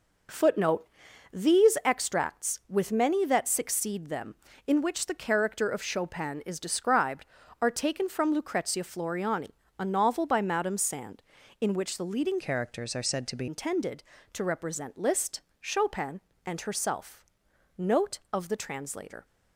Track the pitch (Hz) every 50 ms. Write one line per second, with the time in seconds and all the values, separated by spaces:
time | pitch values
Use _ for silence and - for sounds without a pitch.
0 | _ _ _ _ _ - - - 311 311 - 208 185 160 160 165 - _ _ -
1 | - - - - - - - 185 190 302 339 370 415 440 - - - 254 247 -
2 | - - 202 170 160 - - _ - - - - _ _ 185 202 190 - 214 220
3 | 240 285 370 392 392 277 262 226 - - - - - - - - - 214 202 196
4 | 160 147 151 127 - 110 107 _ _ - - - _ - 285 302 285 349 359 -
5 | - - 370 - - - 226 208 214 214 - - 220 202 - 196 - - - 190
6 | 180 170 - 175 160 147 139 147 - 180 180 156 - 170 - - - 240 254 233
7 | 156 135 139 143 - _ - - - - - _ 233 240 233 - - 302 320 -
8 | 392 381 - - 311 311 302 302 302 - - 185 - - - 185 180 - - 180
9 | 170 165 175 175 190 220 226 180 139 - _ _ _ _ _ - 190 190 190 190
10 | 208 233 240 - 330 294 254 220 202 185 170 170 175 185 196 202 - - - 139
11 | 117 104 95 - _ _ _ - - - - _ 226 208 196 180 190 - - -
12 | 180 180 196 247 302 381 392 370 - - 135 123 120 - - - 120 117 - 127
13 | 123 - - 135 127 - - 123 127 139 156 - - 311 359 359 226 151 139 151
14 | _ - - - - _ - - 196 180 165 - - 160 165 - 143 127 - -
15 | 185 247 381 - - - - - _ _ _ _ - - - 392 427 - - 202
16 | 147 135 151 196 _ _ _ _ _ 185 170 160 - 214 202 - - 196 143 -
17 | - - - - _ _ _ _ _ _ _ _ _ _ _ - 180 185 226 302
18 | 403 403 - - _ _ - 190 180 170 220 - - - 143 135 143 143 - 95
19 | - - - 58 - _ _ _ _ _ _